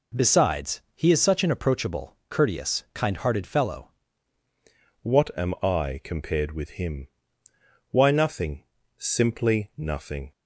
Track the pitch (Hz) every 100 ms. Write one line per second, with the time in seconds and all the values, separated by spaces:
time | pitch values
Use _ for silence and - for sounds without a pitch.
0 | _ 123 120 175 117 73 71 - _ _
1 | 165 160 - 185 175 - 135 131 107 80
2 | - _ _ - 139 82 67 - _ -
3 | 110 95 127 107 90 147 117 71 - _
4 | _ _ _ _ _ _ _ _ _ _
5 | 117 131 147 - 90 87 98 87 71 67
6 | - 82 - 78 73 76 73 - 87 71
7 | 69 _ _ _ _ _ _ _ _ 127
8 | 139 147 156 - 78 71 _ _ _ _
9 | - - 117 110 117 110 101 - 76 73
10 | - 71 67 _